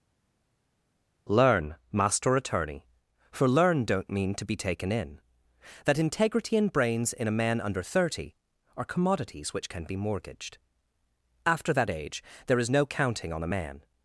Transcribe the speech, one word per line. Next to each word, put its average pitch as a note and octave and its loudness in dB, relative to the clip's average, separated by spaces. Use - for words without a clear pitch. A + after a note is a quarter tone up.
Learn, G2+ 4
master G#2+ 2
attorney D2+ -4
(for C3 2
learn D#3+ 4
don't F#2+ -2
mean G2 0
to G2+ -8
be G#2+ -2
taken F#2 -2
in), D2 -6
that C#3+ 2
integrity A3 0
and G#3+ 2
brains A#2 2
in A2+ -2
a G#2+ 0
man A2+ 2
under F#2+ -2
thirty D#3 -2
are B2 -4
commodities F3+ -2
which - -6
can E2+ -8
be F#2 -6
mortgaged. G2+ -6
After E3 0
that A#2+ 2
age D#2 -8
there B2 4
is A#2+ 0
no C#3 4
counting A2+ -2
on D#2+ -4
a E2+ -2
man. D2 -6